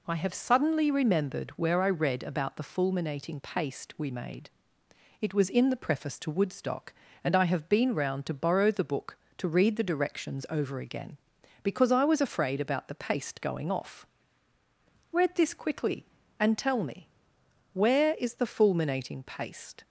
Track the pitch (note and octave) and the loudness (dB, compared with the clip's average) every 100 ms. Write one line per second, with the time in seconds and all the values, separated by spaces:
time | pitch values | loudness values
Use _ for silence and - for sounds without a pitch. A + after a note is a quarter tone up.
0 | - E3 F3+ - - B3 D4+ D#4 D4+ C#4 | -4 -2 -2 -6 2 4 4 2 2 4
1 | B3 E3+ C#3+ C3+ B2+ - E3 F3 F#3+ E3+ | 4 4 2 -4 -6 -2 0 2 2 2
2 | D3+ C3 D3 D3 C#3 - D3 - F#3 F#3 | 0 -2 -4 -4 -4 -6 -8 0 0 0
3 | E3 D3 - D3 - - D3 - - - | -2 -6 -8 -10 -6 -4 -4 -8 -16 -6
4 | D3 B2 A#2+ A#2 D3+ _ _ _ _ _ | -6 -4 -8 -12 -16 _ _ _ _ _
5 | _ _ G3+ G3 G3 A#3+ C4 B3+ - D3 | _ _ 0 2 4 4 4 2 0 -2
6 | C#3+ - - D#3 G3 - - - - _ | -2 -8 -4 0 0 -2 -6 -6 -8 _
7 | - - E3 F#3 F3+ E3+ D3+ G#3+ B3+ F3+ | -20 -6 0 2 4 0 2 2 4 0
8 | C#3 C3+ - C#3 E3+ F#3 G#3 G#3 D#3 C#3+ | -2 -2 -6 -2 2 4 4 2 -2 -2
9 | - - _ - F3 E3 G#3 A3 F#3 D3 | -4 -20 _ -6 0 4 4 2 -2 0
10 | C#3 - - C3+ - D#3 C3+ C3+ B2 A#2+ | -2 -4 -8 -8 -4 -4 -2 -6 -8 -10
11 | A2 D3 _ _ _ _ G3+ - B3 B3 | -10 -16 _ _ _ _ -6 2 4 4
12 | C#4+ D#4 C4+ - C3+ C3+ C#3+ C3+ - C#3+ | 4 2 0 0 0 0 -2 -4 -4 -12
13 | - D3+ - - C#3 C3 D3+ G3 - - | -2 -2 -2 -6 -6 -4 -4 -4 -6 -20
14 | - _ _ _ _ _ _ _ _ _ | -20 _ _ _ _ _ _ _ _ _
15 | _ E4 F4+ - E4 - - - G#3+ - | _ 0 2 2 0 0 -6 -2 -4 -4
16 | - _ _ _ G#3+ A3 C4+ B3+ D3 - | -10 _ _ _ 0 2 0 -2 -4 -8
17 | - _ _ _ _ _ _ F#3 G#3+ C4+ | -18 _ _ _ _ _ _ 0 4 4
18 | D#4 D#4+ A#3+ - A#3+ - G#3 F3 D3+ C3 | 2 2 -4 -2 -4 4 4 6 0 -2
19 | - C#3 - - C3 - - - - | -6 -12 -12 -10 -10 -10 -18 -20 -20